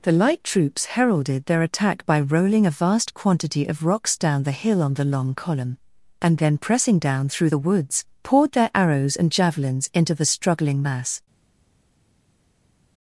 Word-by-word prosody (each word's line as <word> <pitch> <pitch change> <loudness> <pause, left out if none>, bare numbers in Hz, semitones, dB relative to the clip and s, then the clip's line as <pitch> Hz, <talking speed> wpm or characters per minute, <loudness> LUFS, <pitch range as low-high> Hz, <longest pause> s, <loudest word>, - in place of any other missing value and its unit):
The 175 - +1
light 255 - +3
troops 155 -8 0
heralded 145 - 0
their 165 0 +1
attack 185 +4 -1
by 155 -2 +3
rolling 185 +9 +2
a 175 - +2
vast 180 +10 0
quantity 160 -7 -1
of 155 +1 -6
rocks 200 +7 +1
down 150 -6 0
the 140 +1 -3
hill 205 +6 0
on 140 -3 -1
the 140 0 -2
long 135 -2 -2
column, 130 -6 -5 0.5
and 165 -3 +3
then, 150 -1 +2
pressing 230 - +2
down 140 -3 -1
through 160 +3 0
the 155 -1 0
woods, 165 -2 -1 0.2
poured 280 +2 +3
their 235 -3 +2
arrows 140 -7 +2
and 165 -3 0
javelins 145 -6 0
into 170 -1 +1
the 155 0 -2
struggling 150 -2 +1
mass. 130 -3 -4
160 Hz, 165 wpm, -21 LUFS, 140-185 Hz, 0.5 s, light